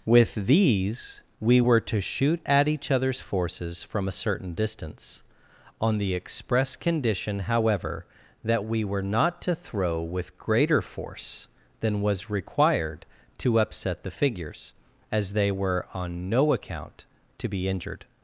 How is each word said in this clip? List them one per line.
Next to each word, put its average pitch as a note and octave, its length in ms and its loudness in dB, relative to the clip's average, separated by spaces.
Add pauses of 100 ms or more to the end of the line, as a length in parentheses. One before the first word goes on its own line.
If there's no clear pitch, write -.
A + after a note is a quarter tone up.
With A2+ 420 4
these A#2 720 2 (180)
we B2 220 4
were A#2 220 4
to A2 180 -2
shoot D3+ 460 0
at C#3+ 240 4
each D3+ 200 -4
other's C3 300 0
forces F2 640 -4
from G2 240 -2
a F#2+ 80 -2
certain F#2+ 380 -2
distance, - 720 -6 (540)
on A2 200 0
the G2 160 0
express - 640 -2
condition, A#2 640 -2
however, F#2+ 640 0 (360)
that A2 220 0
we A2+ 180 0
were G2+ 200 -2
not A2+ 400 0
to F3+ 120 0
throw F2 480 -2
with F2 360 -6
greater C3 420 2
force - 680 -10 (340)
than G#2 180 0
was G2+ 300 0
required G2 760 0 (320)
to A2+ 220 2
upset - 440 -2
the F#2+ 60 -6
figures, F2+ 600 -4 (400)
as G2+ 220 0
they G2+ 180 2
were F#2+ 420 0
on F2+ 360 -4
no C3+ 240 2
account - 500 -8 (340)
to G#2+ 120 -4
be F#2+ 180 0
injured. F2+ 380 -4 (180)